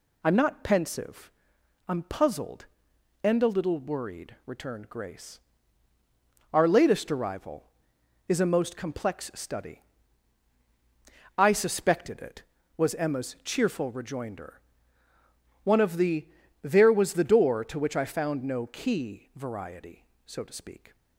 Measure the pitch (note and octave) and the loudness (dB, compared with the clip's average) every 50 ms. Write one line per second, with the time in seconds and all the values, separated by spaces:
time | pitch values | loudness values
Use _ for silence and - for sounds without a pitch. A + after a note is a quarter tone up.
0 | _ _ _ _ - D#3+ F3+ A3+ C#4+ D4+ - - _ - G#3 F3+ E3 - - - | _ _ _ _ 0 2 4 4 4 2 -2 -6 _ 2 2 2 2 -2 -6 -10
1 | - - - - - - _ _ _ _ _ _ _ _ _ _ _ - F3+ F3 | -10 -12 -14 -20 -20 -20 _ _ _ _ _ _ _ _ _ _ _ -6 -6 -6
2 | E3 _ - - D4+ D4 F#3+ D3+ A2 - B1+ - - _ _ _ _ _ _ _ | -4 _ 0 0 2 0 2 -4 -8 -10 -12 -18 -20 _ _ _ _ _ _ _
3 | _ _ _ _ - G#3 A3+ A#3 B3 A#3 G3 F#3+ F3+ F#3 E3+ D3+ C3 C#3+ D3+ C3+ | _ _ _ _ 0 0 2 2 2 2 0 0 0 0 -2 -2 -4 -6 -6 -6
4 | B2 G#2+ F2 E2+ F2+ - - _ _ - B2+ - - C#3 A#2+ G#2+ G#2+ _ - A#2 | -6 -8 -10 -12 -16 -18 -20 _ _ -14 -12 -10 -10 -10 -10 -10 -14 _ -10 -10
5 | G#2 F2+ E2+ - - - - - _ _ _ _ _ _ _ _ _ _ _ _ | -10 -10 -12 -16 -20 -20 -20 -20 _ _ _ _ _ _ _ _ _ _ _ _
6 | _ _ _ _ _ _ _ _ _ _ - D#3 E3 E3+ F3+ A#3+ E4 D4 G3+ - | _ _ _ _ _ _ _ _ _ _ 2 4 4 6 6 6 6 6 4 0
7 | - - D#3 B2+ A#2+ G2 F#2+ F#2+ - F#2 D2+ D2+ _ _ _ _ _ _ _ _ | 0 -6 -4 -4 -4 -6 -6 -8 -12 -14 -16 -16 _ _ _ _ _ _ _ _
8 | _ _ _ _ _ - F3+ E3 F#3 F3 F3 F3 E3+ - - - - E3 D3 - | _ _ _ _ _ -4 0 0 2 2 2 2 0 0 -6 -10 -10 -10 -8 -4
9 | - G3 - - - - - - - - C#3+ G#2 F2+ D#2+ - _ _ _ _ _ | -4 -4 -4 -4 -14 -16 -14 -14 -12 -10 -10 -10 -10 -12 -20 _ _ _ _ _
10 | _ _ _ _ _ _ _ _ _ _ _ _ _ _ _ _ _ _ _ _ | _ _ _ _ _ _ _ _ _ _ _ _ _ _ _ _ _ _ _ _
11 | _ - _ - - - _ - G3 G#3 G#3 - - E3 - - - F#3 E3+ - | _ -20 _ -20 -20 -10 _ 4 4 4 4 2 -2 -4 -4 0 2 2 2 2
12 | - - - - - - - - _ _ _ _ _ _ _ - D#3+ D3+ - - | -2 -14 -12 -12 -14 -16 -16 -20 _ _ _ _ _ _ _ 0 0 0 0 -2
13 | E3 D#3 C#3+ B2+ A#2+ - - _ _ - - - A#3+ F#3 - - D3+ B2+ A2 B2+ | -2 -2 -2 -2 -4 -8 -12 _ _ -6 0 0 0 0 0 -4 -6 -6 -6 -10
14 | A#2+ A2+ C#3 B2+ A#2+ A2 G2+ E2 D2+ - - _ _ _ _ _ _ _ _ _ | -10 -8 -8 -8 -8 -10 -12 -14 -16 -18 -20 _ _ _ _ _ _ _ _ _
15 | _ _ _ _ _ _ _ _ _ _ _ _ _ G3 G#3+ A3 G#3+ F3+ E3 E3+ | _ _ _ _ _ _ _ _ _ _ _ _ _ 2 4 4 4 2 2 0
16 | F3+ F3+ E3 D3+ - _ _ _ _ _ _ _ - D3 C#3+ G3 G#3+ A3+ A3+ G3+ | 0 0 0 -4 -6 _ _ _ _ _ _ _ -8 4 6 8 8 8 8 6
17 | G3+ F3 - F3 E3+ - G#3 A#3 F3+ C3+ A#2+ A2 A2+ - - D3+ C#3+ D3 - D3+ | 2 2 2 -2 4 6 6 6 6 4 2 0 -4 -6 -4 -4 -4 -2 -2 -2
18 | C3+ B2+ - E3 D3+ D3+ D3 C3+ B2 C3+ C3 B2 A#2+ A#2 - - - B3+ A#3 E3 | -4 -2 -4 -4 -2 -2 -4 -4 -4 -4 -4 -4 -6 -8 -12 -6 -4 -2 -2 -2
19 | B2+ G#2+ G2+ F#2+ _ _ _ C3 C3+ B2+ A2+ G#2 F#2 F2 F2+ E2+ E2 E2+ - _ | -4 -8 -12 -16 _ _ _ -10 -10 -8 -8 -8 -8 -10 -12 -14 -16 -18 -20 _
20 | _ _ _ _ _ - - - G#2+ - - - _ - - - _ - _ _ | _ _ _ _ _ -12 -10 -10 -10 -10 -12 -16 _ -16 -20 -20 _ -20 _ _
21 | _ _ _ | _ _ _